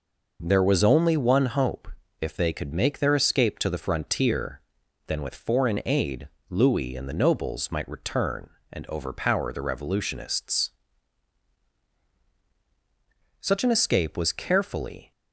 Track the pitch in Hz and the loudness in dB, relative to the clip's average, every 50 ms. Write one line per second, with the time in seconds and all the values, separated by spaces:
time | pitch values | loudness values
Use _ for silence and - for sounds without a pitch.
0 | _ _ _ _ _ _ _ _ 82 85 95 95 92 95 98 85 101 104 131 160 | _ _ _ _ _ _ _ _ 0 2 4 4 6 4 4 6 6 6 6 6
1 | 170 170 160 151 123 117 127 139 139 123 113 139 135 110 - - - - - - | 6 4 2 2 4 4 4 4 2 2 0 0 0 0 -2 -6 -10 -12 -12 -12
2 | _ _ _ _ - 80 - - 87 85 78 - 82 69 71 87 107 - - - | _ _ _ _ -6 -6 -2 0 0 0 0 -2 -6 -4 0 0 0 0 0 0
3 | 143 143 147 139 - - - - 123 107 - - - 92 82 80 - - 85 78 | 0 2 2 2 0 0 2 2 2 2 0 -2 -2 -2 -2 -2 -2 -2 -2 -2
4 | 76 _ - - 135 123 85 67 57 - - - _ _ _ _ _ _ _ _ | -2 _ -4 -2 0 0 0 -2 -4 -8 -10 -14 _ _ _ _ _ _ _ _
5 | _ - 78 76 73 65 - - _ - 117 131 135 120 104 - - - 139 147 | _ -4 -4 -4 -4 -6 -8 -8 _ -2 0 2 2 0 0 -2 -2 -2 0 0
6 | 95 71 65 60 67 - _ _ _ _ 90 92 120 139 113 85 65 64 64 64 | 0 -2 -4 -8 -10 -16 _ _ _ _ 2 4 4 4 4 2 -2 -4 -6 -6
7 | 65 67 71 85 120 165 156 - 71 64 58 - - - 80 78 - - 76 - | -6 -4 -2 0 2 2 2 0 -2 -6 -4 -6 -6 -4 -4 -4 -4 -6 -10 -10
8 | _ - - 131 104 73 57 52 50 - _ _ _ _ - - 71 - 78 76 | _ -4 -2 -2 -2 -2 -4 -6 -10 -14 _ _ _ _ -12 -12 -8 -6 -8 -6
9 | 65 65 - - - 120 113 90 69 60 58 - 67 69 65 62 71 76 95 104 | -6 -8 -8 -4 -2 0 0 0 -2 -4 -6 -4 -4 -4 -4 -4 -4 -2 -2 -2
10 | - - - 60 57 - - - _ - - - - - _ _ _ _ _ _ | -2 -4 -8 -8 -8 -6 -6 -6 _ -4 -4 -4 -4 -4 _ _ _ _ _ _
11 | _ _ _ _ _ _ _ _ _ _ _ _ _ _ _ _ _ _ _ _ | _ _ _ _ _ _ _ _ _ _ _ _ _ _ _ _ _ _ _ _
12 | _ _ _ _ _ _ _ _ _ _ _ _ _ _ _ _ _ _ _ _ | _ _ _ _ _ _ _ _ _ _ _ _ _ _ _ _ _ _ _ _
13 | _ _ _ _ _ _ _ _ - - 196 - - 247 233 - - - 123 95 | _ _ _ _ _ _ _ _ -2 0 0 2 2 2 2 2 2 2 2 2
14 | 82 78 - 90 85 - - - - - 180 196 190 - - 80 64 55 50 50 | 2 0 -2 -2 -2 -2 -4 -6 -2 2 2 2 2 0 -4 -6 -6 -6 -10 -14
15 | - _ _ _ _ _ | -18 _ _ _ _ _